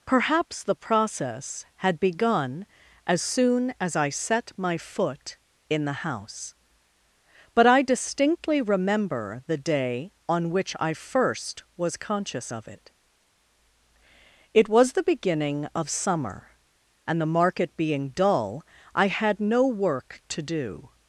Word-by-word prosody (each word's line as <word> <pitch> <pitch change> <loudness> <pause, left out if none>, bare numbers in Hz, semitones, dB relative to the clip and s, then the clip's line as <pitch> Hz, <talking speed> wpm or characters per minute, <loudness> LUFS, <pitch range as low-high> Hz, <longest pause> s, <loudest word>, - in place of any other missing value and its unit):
Perhaps 305 +6 +2
the 195 - 0
process 220 -1 -1
had 190 -5 0
begun 185 - 0 0.4
as 175 -1 +3
soon 250 0 +2
as 180 -3 -2
I 150 -2 +2
set 225 +11 -1
my 180 -3 -1
foot 160 - -5 0.3
in 155 -1 0
the 140 -1 -4
house, 110 - -8 1.0
but 235 0 +9
I 255 +2 +9
distinctly 285 +4 +1
remember 190 - -1
the 160 -1 -1
day 140 +1 -2 0.2
on 170 +1 0
which 190 +2 -1
I 160 0 0
first 255 +10 -2
was 175 -1 -2
conscious 200 - -5
of 115 -2 -9
it. - - -20 1.6
It 220 0 +7
was 250 +5 +6
the 380 - +2
beginning 155 - 0
of 165 -3 -3
summer, 150 - -2 0.6
and 160 +1 0
the 155 - 0
market 175 +1 +2
being 150 -4 -2
dull 185 -2 +1 0.3
I 195 +3 +5
had 210 +2 +1
no 230 +5 +3
work 195 - -2
to 170 - -4
do. 150 -5 -6
180 Hz, 130 wpm, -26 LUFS, 150-225 Hz, 1.6 s, but